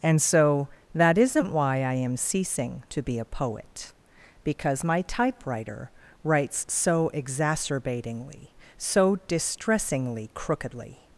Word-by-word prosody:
And 160 -1 +5
so 145 -2 +5 0.2
that 165 +2 +6
isn't 260 +6 +4
why 135 -4 +1
I 130 0 -1
am 125 -1 -2
ceasing 175 -6 -2
to 150 - -5
be 125 -3 -4
a 115 - -6
poet.... - - -8 0.5
Because 145 -2 -2
my 165 +1 +2
typewriter 135 - -4 0.3
writes 150 -4 +1
so 165 -3 +2
exacerbatingly, 135 -2 -4 0.3
So 195 0 +4
distressingly 145 - -1
crookedly. - - -7
150 Hz, 115 wpm, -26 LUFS, 130-165 Hz, 0.5 s, that